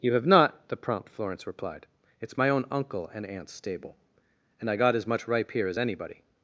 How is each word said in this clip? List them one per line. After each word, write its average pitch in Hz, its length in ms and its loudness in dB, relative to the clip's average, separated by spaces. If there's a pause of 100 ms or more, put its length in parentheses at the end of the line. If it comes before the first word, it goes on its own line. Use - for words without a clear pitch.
"You 123 120 2
have 120 120 2
not," 170 440 6
the - 60 -4
prompt - 340 -4
Florence 95 380 -6
replied. 87 380 -10 (340)
"It's - 160 -12
my 131 140 2
own 135 220 0
uncle 131 420 -4
and 107 120 -8
aunt's 95 280 -10
stable, - 420 -10 (640)
and 113 100 -4
I 107 60 0
got 120 200 4
as 107 120 -2
much 117 200 -2
ripe 113 240 0
here 107 160 0
as 92 120 -2
anybody." 90 440 -6 (220)